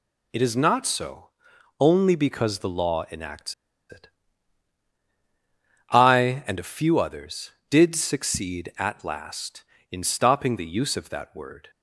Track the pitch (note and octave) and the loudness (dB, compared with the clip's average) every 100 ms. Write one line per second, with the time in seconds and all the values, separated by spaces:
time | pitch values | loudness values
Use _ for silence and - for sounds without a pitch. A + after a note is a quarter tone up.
0 | _ _ _ A#2 B2+ A2+ D#3+ B3 - - | _ _ _ -2 0 2 2 2 -2 -6
1 | D2 C#2 _ _ _ _ _ _ C#3+ F3+ | -8 -12 _ _ _ _ _ _ 4 6
2 | F#3+ E3+ C#3+ - A2+ G2+ G2 F2+ F2 D#2+ | 4 2 0 0 -4 -2 -6 -2 -2 -2
3 | - D#2+ D#2 D2 - - _ _ _ - | -6 -10 -12 -12 -16 -18 _ _ _ -20
4 | - _ _ _ _ _ _ _ _ _ | -20 _ _ _ _ _ _ _ _ _
5 | _ _ _ _ _ _ _ _ _ B2 | _ _ _ _ _ _ _ _ _ 6
6 | B2+ B2+ B2 C3 C#3 F#2+ - - D#3+ D#3 | 8 6 4 -2 -6 -8 -8 -4 0 2
7 | D#2+ D2 D2 - - _ _ D3+ E3+ D#3+ | 0 -6 -16 -16 -18 _ _ 4 4 2
8 | - C#3 - - F2+ F2 E2+ - G2 - | -4 -4 -4 -6 -6 -8 -10 -4 -6 -4
9 | E2+ D2+ D#2 - - - _ _ _ F#2 | -8 -8 -10 -12 -14 -16 _ _ _ -8
10 | F2 - B2 C#3 C3 A2+ E2 F#2 C#3 G2 | -6 2 2 2 0 -4 -4 -4 -4 -6
11 | - D2 - - C2+ C#2+ - _ | -8 -12 -12 -16 -16 -18 -20 _